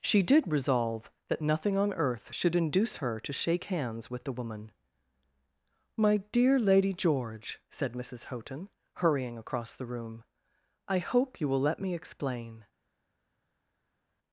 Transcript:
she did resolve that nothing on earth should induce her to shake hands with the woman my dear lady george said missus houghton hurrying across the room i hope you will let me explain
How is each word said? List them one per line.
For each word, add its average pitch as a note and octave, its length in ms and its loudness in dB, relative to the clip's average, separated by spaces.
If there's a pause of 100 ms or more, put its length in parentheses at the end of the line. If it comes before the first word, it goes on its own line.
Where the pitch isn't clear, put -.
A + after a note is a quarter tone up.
she G3+ 220 4
did C4 280 4
resolve B2 600 0 (160)
that - 160 -2
nothing D#3 360 2
on G3+ 160 2
earth B2+ 400 -2
should E3+ 240 0
induce E3+ 420 2
her A#2 220 -2
to - 140 -6
shake E3+ 320 -2
hands A#2+ 460 -4
with B2 140 -8
the C#3 60 -4
woman A2+ 400 -6 (1300)
my G#3+ 200 4
dear B3 420 2
lady G3 340 4
george B2 720 -2
said B2 280 -4
missus B2 300 -8
houghton C3 440 -8 (280)
hurrying C3 420 0
across A#2 340 -6
the B2 140 -10
room A2+ 360 -8 (640)
i F#3+ 120 0
hope B3+ 420 0
you D3 80 2
will C3+ 120 2
let C#3+ 180 0
me F#3+ 160 -4
explain A#2 680 -8 (1700)